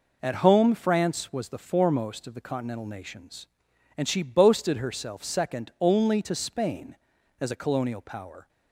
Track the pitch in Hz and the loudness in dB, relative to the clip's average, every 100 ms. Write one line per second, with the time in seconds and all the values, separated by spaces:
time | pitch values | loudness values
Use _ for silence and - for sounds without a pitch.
0 | _ _ 127 - 185 202 226 220 180 170 | _ _ -6 4 6 8 6 2 2 2
1 | 170 - - 135 117 - - 180 180 139 | 2 -2 -8 -8 -8 -14 -4 2 4 2
2 | 107 - - 117 - 131 120 117 107 101 | -2 -10 -16 -16 -10 -8 -8 -8 -10 -12
3 | 90 104 92 - - _ _ _ _ - | -14 -18 -18 -20 -20 _ _ _ _ -6
4 | 143 190 143 120 202 220 - 127 127 - | -4 -4 0 6 6 6 -2 -4 -6 -8
5 | 120 101 - - 165 123 110 _ 175 208 | -12 -12 -6 -4 -4 -6 -10 _ 2 4
6 | 220 214 - 180 - - 202 92 - - | 2 0 -2 -6 -6 -4 -4 -4 -14 -20
7 | _ _ _ _ 127 120 147 139 123 107 | _ _ _ _ -8 -4 -2 0 -2 -6
8 | - 107 95 82 _ _ _ | -10 -14 -14 -18 _ _ _